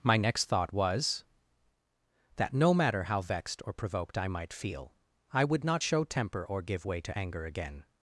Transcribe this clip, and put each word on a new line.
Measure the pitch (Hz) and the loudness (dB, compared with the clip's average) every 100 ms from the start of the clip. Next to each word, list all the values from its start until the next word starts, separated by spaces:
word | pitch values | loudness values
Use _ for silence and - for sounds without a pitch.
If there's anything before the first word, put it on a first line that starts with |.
My | 123 113 | 4 4
next | 107 - | 4 0
thought | - 95 87 | 0 2 2
was, | 101 95 101 151 - _ _ _ _ _ _ _ _ _ _ _ - | 2 2 2 0 -4 _ _ _ _ _ _ _ _ _ _ _ -4
that | 98 | -2
no | 131 165 | 4 6
matter | 180 143 104 | 6 4 2
how | 90 104 | 0 -2
vexed | 90 92 - - - | 0 -4 -4 -8 -10
or | |
provoked | - 104 98 85 - | -6 -4 -4 -4 -4
I | 95 | -2
might | 90 85 | -4 -6
feel, | - 101 71 64 _ _ _ _ | -8 -6 -6 -12 _ _ _ _
I | 131 | 0
would | 143 151 | 2 2
not | 160 165 | 0 0
show | - 156 | 2 0
temper | 160 - 104 95 | 0 -2 -2 -4
or | 87 98 | -4 -4
give | 87 92 | -2 -4
way | 98 87 | -2 -4
to | - 104 | -4 -6
anger | 92 85 | -4 -6
again. | 80 78 76 71 - _ | -6 -6 -8 -10 -18 _